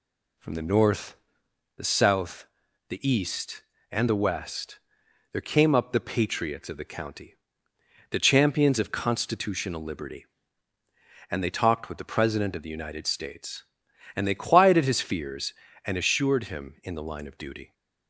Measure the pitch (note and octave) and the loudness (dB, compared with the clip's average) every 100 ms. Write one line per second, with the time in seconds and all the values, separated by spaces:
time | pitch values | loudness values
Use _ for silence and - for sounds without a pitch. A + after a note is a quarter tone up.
0 | _ _ _ _ - E2 D#2+ G#2 G#2+ G2 | _ _ _ _ -8 -6 2 4 4 2
1 | - - _ _ _ _ _ - - - | -8 -20 _ _ _ _ _ -10 -4 4
2 | G#2+ G2 E2+ - - _ _ _ _ F#2 | 4 4 -2 -12 -20 _ _ _ _ -4
3 | C#3 A#2+ F2 - - - _ _ _ G#2+ | 0 0 0 -6 -10 -16 _ _ _ -2
4 | A#2 G#2 G2+ D#2+ - - - - _ _ | 0 2 0 -2 -8 -12 -14 -18 _ _
5 | _ _ _ F#2+ - D3+ D#3 C3+ - A#2 | _ _ _ -10 0 4 6 4 2 -4
6 | - - A2 - D#2+ C#2+ - D2 D2+ - | -2 -2 -2 -2 -6 -8 -10 -10 -10 -10
7 | D2+ - - _ _ _ _ _ _ _ | -12 -12 -20 _ _ _ _ _ _ _
8 | _ F#2+ - C3+ D3 D3 C#3+ B2+ G2 - | _ 0 4 6 4 4 2 2 0 -2
9 | A#2+ A#2 - A2 - F#2 F#2+ E2 D#2 D2 | -2 -2 -4 -6 -6 -6 -6 -6 -8 -8
10 | C#2+ C2+ _ _ _ _ _ _ _ _ | -10 -12 _ _ _ _ _ _ _ _
11 | _ - - F#2 F2+ - A2+ A2+ - D#2 | _ -20 -6 -4 -4 2 2 2 -4 -12
12 | - - A2 G#2+ G2+ F2 D#2 D#2+ D#2 D#2 | -4 0 2 0 -4 -6 -8 -8 -8 -8
13 | - - C#2+ D2 - - _ _ _ _ | -8 -6 -10 -12 -16 -16 _ _ _ _
14 | - - G2 G2 - E3+ F#3+ E3+ C3+ A#2+ | -12 -4 -2 -2 6 8 8 6 2 -2
15 | - F2+ C#2 C#2 - _ - - - F#2 | -2 -6 -4 -8 -10 _ -20 -12 -6 -2
16 | - - C#3 C3+ G#2 E2 C#2 - G2 E2 | -2 0 2 0 -2 -10 -10 -12 -10 -8
17 | D#2 D2+ D2 - C#2+ C2+ C2 _ _ _ | -6 -8 -10 -12 -14 -12 -18 _ _ _